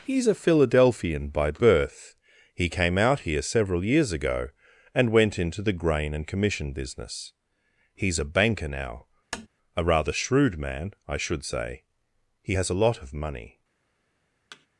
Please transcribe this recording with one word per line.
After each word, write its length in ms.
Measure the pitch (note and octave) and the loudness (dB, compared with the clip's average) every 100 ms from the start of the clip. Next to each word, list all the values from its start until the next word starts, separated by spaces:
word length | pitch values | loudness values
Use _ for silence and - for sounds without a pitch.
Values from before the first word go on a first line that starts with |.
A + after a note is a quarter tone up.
"He's 200 | - C4 | -2 0
a 100 | A#3+ | 2
Philadelphian 920 | F#3 - D#3 C3 B2+ B2+ A2+ F2 D2+ C#2+ | 2 4 4 6 6 6 4 -4 -4 -4
by 240 | D2 D2 | -2 -2
birth. 640 | D2+ A#2 E2 C#2 - - _ _ _ _ | 4 6 6 2 -6 -20 _ _ _ _
He 140 | - F2 | -4 -2
came 280 | - F2 F2+ | 0 2 4
out 240 | A#2 C#3 | 2 2
here 200 | F2 D2 | -2 -4
several 420 | - A#2 G2 F2 | 0 0 0 -2
years 280 | G2+ D3+ C3 | 2 0 0
ago, 380 | D#2+ C2+ B1 B1 _ _ _ _ | -2 -2 -4 -6 _ _ _ _
and 160 | C#3 A#2+ | 0 4
went 260 | A2 A2 G2 | 4 4 2
into 240 | E2+ D#2+ | -4 -2
the 120 | G#2 | -4
grain 400 | F2 E2 D2+ D2+ | 0 0 0 -2
and 140 | D2+ D2+ | -4 -4
commission 460 | G2 G#2 - D2 | -2 -2 -2 -6
business. 600 | C#2 C2 - A#1 - - _ _ _ _ _ _ | -8 -10 -12 -14 -14 -16 _ _ _ _ _ _
He's 260 | - G2 D#2+ | -6 -4 -2
a 60 | |
banker 420 | D2 F#2 A2+ G2+ | -2 2 2 0
now. 420 | D#2 C#2 B1+ A#1 _ _ _ - - _ _ - | -6 -8 -10 -12 _ _ _ -16 -16 _ _ -2
A 80 | |
rather 280 | E2+ D#2+ D#2 | 2 2 0
shrewd 460 | - - C3 C#3 E2 | -4 0 2 2 0
man, 340 | C#2 C2+ F#2 _ - | -8 -8 -10 _ -8
I 80 | D2 | -8
should 280 | - D#2+ | -4 -6
say. 400 | - B1+ A#1 C2 _ _ _ _ _ _ | -6 -6 -8 -12 _ _ _ _ _ _
He 120 | - | -4
has 180 | F#2+ F2+ | -2 -2
a 100 | F#2 | 0
lot 220 | A2+ A#2 | 0 0
of 100 | C#2 | -10
money." 460 | D2 D2+ C2 A1+ _ _ _ _ _ _ _ _ _ _ - _ | -10 -8 -10 -16 _ _ _ _ _ _ _ _ _ _ -20 _